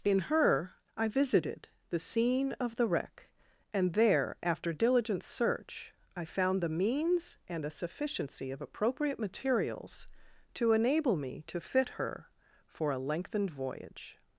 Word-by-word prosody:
In 200 -1 +4
her 185 - +3 0.3
I 225 - +2
visited 270 +4 +1 0.2
the 170 - -1
scene 250 +8 +2
of 240 -3 -3
the 240 -1 +3
wreck; - - -2 0.4
and 185 -4 +1
there, 220 0 +4
after 170 0 -1
diligent 230 -1 +3
search, 235 +5 -2 0.2
I 175 -2 -5
found 185 +3 +1
the 170 - 0
means 290 - +1
and 165 -3 -5
a 150 - -3
sufficiency 170 - -4
of 135 +2 -7
appropriate 265 - -1
materials 235 +4 -2 0.5
to 230 -2 +3
enable 245 - +4
me 140 0 -6
to 175 - -4
fit 260 +8 +1
her - - -6 0.4
for 155 -2 -2
a 135 - -2
lengthened 175 +8 -2
voyage. 135 -3 -8
205 Hz, 140 wpm, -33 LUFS, 170-250 Hz, 0.5 s, In